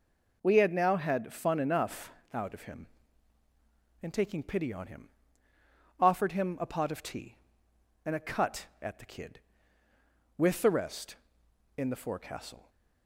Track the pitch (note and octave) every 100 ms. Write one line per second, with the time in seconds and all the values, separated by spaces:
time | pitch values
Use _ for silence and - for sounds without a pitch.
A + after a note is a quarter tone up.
0 | _ _ _ _ F#3 G#3+ G3 F3 F3+ F#3+
1 | D3+ C3 - - E3 D#3+ C3+ E3+ A2 -
2 | - - _ A#2+ G2 - - F2 F2 _
3 | _ _ _ _ _ _ _ _ _ _
4 | E3 F#3 G3 E3+ - G3 D3 F#2+ F#2 D2
5 | - _ _ _ _ _ _ _ _ _
6 | F#3 F3+ G3 F3+ F#3 F3 E3 E3+ D3+ D#3
7 | - - A#2+ _ _ _ _ _ _ _
8 | - D#3 - - F3+ - - _ - -
9 | - - - - _ _ _ _ _ _
10 | _ _ _ - E3+ F3+ A3+ D#3 E2 -
11 | - - _ _ _ _ _ - C3 B2
12 | - F#2 - - - A#1+ - _ _ _